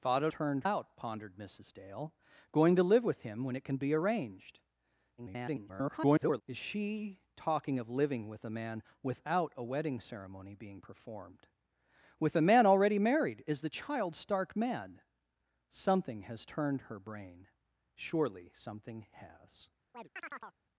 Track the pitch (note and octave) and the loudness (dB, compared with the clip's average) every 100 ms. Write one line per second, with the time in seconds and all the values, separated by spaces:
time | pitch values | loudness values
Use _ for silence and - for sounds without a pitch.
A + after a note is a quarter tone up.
0 | C3 C3 D#3 - D3+ C#3 F#3+ G3 A2+ - | 2 2 0 0 -2 0 0 -2 -4 -12
1 | A#2+ G#2+ G#2 F#2 G2+ - - - F#2+ G2 | -8 -8 -10 -12 -14 -14 -18 -18 -12 -10
2 | D#3 _ _ - _ D3+ E3 F3+ F3+ A3+ | -10 _ _ -20 _ 6 8 6 6 4
3 | A#3+ B2+ A#2 G#2+ C3 B2+ - C3+ C#3 D#3 | 4 -2 -6 -6 -4 -4 -4 -2 0 2
4 | F#3 A#3 A#2+ G2 - _ _ _ _ _ | 2 -2 -4 -10 -20 _ _ _ _ _
5 | _ - A#2 G#2+ B2 C3+ G2+ F#2+ C3+ - | _ -16 -12 -8 -6 -6 -8 -4 -4 2
6 | C#3+ - - A#2 - A#2+ - G#3 G#3 G#3+ | 4 6 4 0 -4 -10 -6 -4 -4 -4
7 | G#3 F#3+ _ - - D#3 D3+ C3 A2+ B2+ | -8 -12 _ -6 -2 0 0 -4 -2 0
8 | C#3+ B2 G#2+ G#2+ A#2 A2+ A2+ A2 - _ | 2 0 -4 -8 -6 -6 -6 -8 -10 _
9 | C3+ B2 D3 F3+ D#3+ - A#2+ C#3 D#3+ B2 | -4 -4 0 0 0 -6 -4 -2 -2 -4
10 | - G#2+ F#2+ F#2+ G2 G2+ G#2 G2 - F#2+ | -8 -12 -12 -12 -14 -14 -14 -14 -18 -18
11 | - G#2+ F2 F#2+ _ _ _ _ _ _ | -14 -12 -12 -20 _ _ _ _ _ _
12 | - _ D#3 E3 E3 A#3+ G#3 G3 G3+ G#3 | -20 _ 2 4 8 8 10 8 6 4
13 | G#3+ D4 G3 G#2 - C#3+ D3+ - - C#4+ | 4 2 0 -4 -4 -4 -4 -6 -6 -4
14 | F#3 D#3 - G3 F#3 G3+ B3 D#3+ F#2+ F2+ | -4 -6 -4 -2 -2 -4 -2 -4 -8 -16
15 | _ _ _ _ _ _ _ - - F#3+ | _ _ _ _ _ _ _ -2 4 4
16 | F3+ A2 G2 A2+ - - D3 C3+ - G#2+ | 2 -10 -10 -12 -8 -2 0 -2 -6 -14
17 | G2+ G#2+ F#2+ F2+ F#2+ _ _ _ _ - | -12 -14 -14 -18 -20 _ _ _ _ -14
18 | - E3 C#3 F#2+ F2 - - G#2 A#2 A2+ | -2 2 2 0 -18 -14 -12 -10 -12 -14
19 | G#2+ - F2+ - - - - _ _ A#3+ | -14 -20 -20 -20 -20 -20 -20 _ _ -20
20 | A3+ F#4 E4 C4+ G#3 _ _ | -16 -16 -14 -14 -16 _ _